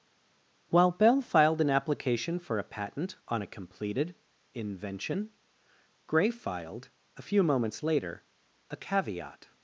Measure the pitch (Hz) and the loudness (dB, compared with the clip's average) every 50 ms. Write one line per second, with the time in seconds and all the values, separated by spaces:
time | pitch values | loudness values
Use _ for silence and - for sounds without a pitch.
0 | _ _ _ _ _ _ _ _ _ _ _ _ _ _ 165 175 180 180 175 - | _ _ _ _ _ _ _ _ _ _ _ _ _ _ 4 4 4 4 4 4
1 | 214 226 262 277 254 - - 165 151 156 160 156 151 147 135 139 135 151 147 - | 4 6 6 4 -2 2 4 6 6 6 4 2 2 4 4 2 2 0 -4 -2
2 | - 131 120 117 - - 170 175 175 - 113 104 95 - - 107 101 101 - 139 | 0 0 0 0 0 -4 -6 -6 -4 -2 -2 -2 -2 -4 -8 -8 -8 -6 -4 -6
3 | 165 196 - _ _ - 117 110 101 - - - 92 87 - - 107 104 101 117 | -6 -6 -8 _ _ -4 -4 -4 -4 -6 -10 -12 -12 -14 -8 -6 -6 -4 -2 -2
4 | 147 180 175 _ _ _ _ _ _ _ _ 120 107 104 98 90 101 101 98 98 | -2 -4 -6 _ _ _ _ _ _ _ _ -8 -6 -6 -6 -6 -6 -8 -6 -8
5 | - - 151 196 214 214 _ _ _ _ _ _ _ _ _ _ _ _ _ _ | -6 -6 -4 -6 -6 -8 _ _ _ _ _ _ _ _ _ _ _ _ _ _
6 | _ - 160 160 180 233 233 - - 107 92 87 85 80 92 120 131 - _ _ | _ 0 0 2 2 2 -2 -4 -8 -6 -6 -6 -8 -8 -10 -12 -12 -16 _ _
7 | _ _ _ - - - 196 208 180 160 139 127 117 110 - - - 156 160 139 | _ _ _ -18 -8 0 2 2 4 4 2 2 0 -2 -4 -4 -2 0 0 0
8 | 95 87 85 - _ _ _ _ _ _ _ _ _ _ - - - - 196 196 | -2 -4 -10 -12 _ _ _ _ _ _ _ _ _ _ -14 -14 -8 -2 -2 -2
9 | 165 117 92 87 78 69 - _ - _ _ _ | -2 -2 -6 -6 -8 -10 -14 _ -20 _ _ _